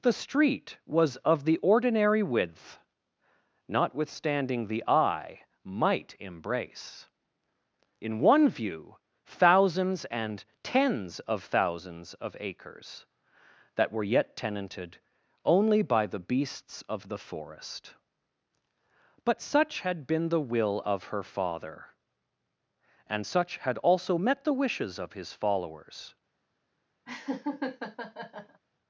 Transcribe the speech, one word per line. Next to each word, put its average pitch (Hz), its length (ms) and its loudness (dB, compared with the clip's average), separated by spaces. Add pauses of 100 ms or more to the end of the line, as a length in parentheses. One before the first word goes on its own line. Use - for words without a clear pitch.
The 240 120 4
street - 640 0 (100)
was 156 300 2
of 151 280 2
the 160 120 4
ordinary 214 640 4
width, 104 560 -2 (880)
notwithstanding 135 1000 -2
the 110 220 -4
eye 90 540 0 (220)
might 107 560 -2
embrace, 95 880 -8 (920)
in 110 200 -4
one 262 300 6
view, 85 480 -6 (280)
thousands 185 800 4
and 110 380 -4 (200)
tens 165 560 0
of 104 240 -4
thousands 87 720 -2
of 110 240 -10
acres, - 680 -12 (680)
that - 160 2
were 107 120 -2
yet 117 320 0
tenanted 98 640 -6 (480)
only 208 380 4
by 113 240 2
the 101 120 -6
beasts - 680 -4
of 98 200 -8
the 104 100 -4
forest. - 720 -12 (1300)
But - 160 2
such - 420 2
had 175 260 -4
been 160 220 0
the 165 120 2
will 113 420 2
of 98 220 -2
her 101 160 -4
father, 87 680 -6 (1160)
and 104 220 -4
such - 320 -2
had 127 220 -4
also 175 380 2
met 226 300 0
the 277 140 0
wishes 120 400 -4
of 90 160 -8
his 92 180 -10
followers. 87 840 -4 (2750)